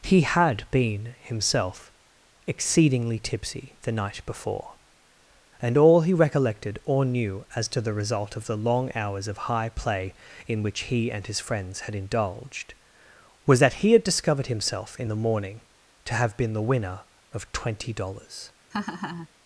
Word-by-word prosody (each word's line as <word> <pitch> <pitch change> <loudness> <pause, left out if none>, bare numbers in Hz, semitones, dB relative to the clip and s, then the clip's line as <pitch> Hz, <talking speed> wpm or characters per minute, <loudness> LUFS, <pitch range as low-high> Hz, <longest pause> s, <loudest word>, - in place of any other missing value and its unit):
He 190 -2 +7
had 155 -6 +3
been 120 -3 0
himself 100 -5 -1 0.5
exceedingly 125 -8 +3
tipsy 130 +6 -7
the 120 - -3
night 105 -2 -4
before, - - -8 0.8
and 120 +2 +1
all 165 +3 +10
he 175 +4 +3
recollected 130 - +2
or 135 -1 +2
knew 115 -6 -2
as 115 -2 -1
to 125 - -2
the 110 -1 -3
result 105 0 -3
of 115 +1 -9
the 115 - -3
long 120 +4 0
hours 100 -2 -4
of 100 -2 -7
high 115 0 -2
play 95 -4 -4 0.3
in 110 -2 -2
which 100 -2 -3
he 120 +1 0
and 100 -2 -7
his 105 - -2
friends 95 -4 -6
had 110 - -8
indulged, 100 -1 -4 0.7
was 135 -3 +8
that 140 +7 +5
he 215 - +7
had 230 -1 +9
discovered 155 -7 +2
himself 115 -5 -3
in 125 -3 -5
the 105 - -3
morning 110 -1 -2 0.4
to 120 - -4
have 115 -2 0
been 115 -4 -1
the 105 - -2
winner 110 -6 -1 0.3
of - - -10
twenty 115 +1 -5
dollars. 95 -2 -10
115 Hz, 155 wpm, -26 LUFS, 105-130 Hz, 0.8 s, all